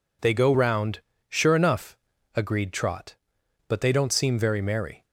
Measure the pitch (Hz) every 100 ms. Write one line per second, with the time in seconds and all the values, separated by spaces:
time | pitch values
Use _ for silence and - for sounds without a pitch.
0 | _ _ 117 110 131 131 123 110 107 104
1 | _ _ _ - 156 160 170 110 - _
2 | _ _ _ - 104 107 98 - 104 90
3 | - _ _ _ _ _ _ 107 127 131
4 | 135 - 135 120 113 107 98 110 87 -
5 | _